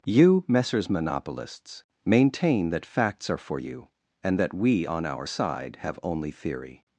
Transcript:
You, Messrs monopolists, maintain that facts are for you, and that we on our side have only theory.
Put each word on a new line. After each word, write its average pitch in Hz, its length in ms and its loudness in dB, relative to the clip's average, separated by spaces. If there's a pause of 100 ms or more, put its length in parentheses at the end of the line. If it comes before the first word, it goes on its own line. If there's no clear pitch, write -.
You, 180 420 6
Messrs 123 420 0
monopolists, 71 920 -6 (220)
maintain 120 680 4
that 82 160 -4
facts - 420 -2
are 85 80 -2
for 71 240 -8
you, 64 300 -12 (340)
and 95 160 0
that 92 140 -2
we 95 340 2
on 80 200 -4
our 69 200 -8
side 67 580 -6
have 80 220 -8
only 80 280 -4
theory. 65 540 -10 (140)